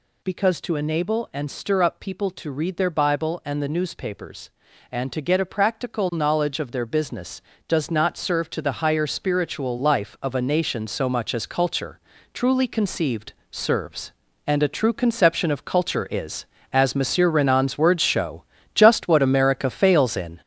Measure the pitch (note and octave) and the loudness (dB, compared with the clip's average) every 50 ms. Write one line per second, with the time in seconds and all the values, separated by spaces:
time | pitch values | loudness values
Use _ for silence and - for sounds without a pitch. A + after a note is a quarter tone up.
0 | _ _ _ _ _ F#3+ F3+ - - F#3+ F3+ - - - E3 D3 D3+ D3+ D#3 E3 | _ _ _ _ _ -6 -4 2 2 2 2 0 -2 -2 -2 -2 0 0 0 -2
1 | F3 F3 A3 A3+ A#3 _ - C#3+ D3 C#3+ - - - - G3+ F#3+ F3+ E3 - _ | 0 0 -2 -4 -4 _ -6 -6 -6 -6 -8 -10 -2 -2 2 2 2 2 0 _
2 | - G3 F#3 - G#3 F#3+ - - - D3+ C3 C#3 D#3+ F#3 F3+ - F#3+ F3+ D#3 D#3 | -10 -10 -6 -4 -4 -4 -4 -6 -10 -8 -4 -4 -4 -4 -2 -2 -2 0 2 2
3 | D3 D3 D3 C#3 D#3 D#3 E3+ - _ C#3+ C#3+ D3 C#3+ C#3 D3+ F3 F#3 F3 - - | 2 2 2 0 -2 -4 -4 -6 _ -4 -4 -2 -2 -2 -2 -2 -4 -4 -6 -8
4 | C#3 A2+ G2+ - F#2+ E2 - - - - _ _ _ _ _ _ _ _ - B2 | -8 -8 -8 -8 -12 -14 -14 -18 -20 -20 _ _ _ _ _ _ _ _ -6 -6
5 | B2+ C#3 - D#3+ C3+ E3 F3+ F#3 F#3+ F#3 - - G3 A3 - _ - A#3+ - - | -4 -4 -6 -6 0 0 0 0 0 -4 0 2 2 2 2 _ -10 -6 -4 -2
6 | G3 F3+ F3 E3 D3+ D3 D#3 D#3 D3 D3 C#3 - D3 A#2+ B2 B2+ A#2+ A2+ C#3+ D#3 | -2 -2 -2 0 0 2 2 2 0 -2 -2 -4 -6 -4 -4 -6 -4 0 -2 -2
7 | D3+ - B2+ G2+ F2 - - - _ _ _ _ _ - E3 D#3+ D3+ - E3 D#3 | -2 -2 -6 -10 -8 -10 -14 -16 _ _ _ _ _ 0 0 0 0 0 0 0
8 | D#3 - - - - - F3+ E3 E3 - - D#3+ C#3 C#3+ A#2+ - D#3+ D#3 D#3 D#3 | 0 0 -2 -4 -4 -2 -2 -2 -2 -4 -8 -4 -4 -4 -4 0 0 0 0 0
9 | D3+ D3 - - - F#3+ F3+ F#3 E3+ - - - C#3 B2+ A#2+ A#2+ C3 D3+ C#3+ A2+ | -2 -4 -4 -4 -4 -2 0 0 -2 -4 -4 -6 -4 -4 -4 0 2 2 2 2
10 | G2+ - - _ - C3 A#2+ B2+ B2 C3 D3 D#3+ D#3+ - - A#2 G#2+ A2 - - | 0 -6 -10 _ -6 -4 -2 -2 0 0 0 0 0 -2 -4 -4 -6 -6 -4 -2
11 | C3+ B2+ B2+ A#2+ A2+ - - A#2 - - - - F3 E3+ - - G2+ D#2 - _ | -2 0 0 -2 -2 -2 -4 -6 -6 -6 -2 -2 -2 -2 -2 -6 -8 -10 -14 _
12 | _ _ _ - _ _ _ - B3 B3+ C4 B3+ C4 B3 - A3+ G#3 - - - | _ _ _ -20 _ _ _ -2 0 2 2 2 0 0 0 -2 -2 -2 0 -2
13 | E3 C#3 A#2+ G#2+ - - - _ _ _ - - - - C3+ G#2 D#2+ - - - | 0 0 0 -4 -6 -12 -20 _ _ _ -12 -8 -2 0 0 -2 -2 -6 -12 -14
14 | - - _ _ _ _ _ _ _ - D3 D3 D3 C#3+ - - - A3+ A3+ - | -14 -14 _ _ _ _ _ _ _ -2 0 2 0 0 0 0 0 0 2 2
15 | B3 A#3 - - F#3 E3 - - - D#3+ D3 C3+ _ - - F3+ F3+ - - B2 | 0 0 2 4 2 4 4 2 -2 -2 -2 -2 _ 0 0 0 0 0 -4 -4
16 | F#2+ - G#2+ G2 E2 D#2 - - - _ _ _ _ _ - C3+ C3+ B2+ - C#3 | -4 -2 -4 -4 -4 -6 -10 -12 -14 _ _ _ _ _ 2 2 2 4 2 -2
17 | C3+ - - F3 F3+ F3 D#3 D3+ C#3 C#3 C3 C3+ C3 C3+ - - D3+ E3+ F3+ E3+ | -2 0 2 2 2 4 4 4 4 4 4 4 2 0 0 2 4 4 4 4
18 | - - - A2+ F2+ D#2+ D2+ E2+ _ _ _ _ _ _ _ - G#3+ A3 A#3 - | 0 0 0 0 -2 -2 -6 -12 _ _ _ _ _ _ _ 8 8 8 8 6
19 | - - E3 D3 C#3 C3 C3+ C3+ C3+ C3+ C3+ _ - C3 - - - F#3+ F#3 D#3 | 2 2 4 4 6 4 4 4 4 2 2 _ -2 -4 0 2 4 4 6 4
20 | C3 A#2+ - G#2 F2 E2 E2+ E2 _ | 4 2 0 -4 -6 -6 -10 -14 _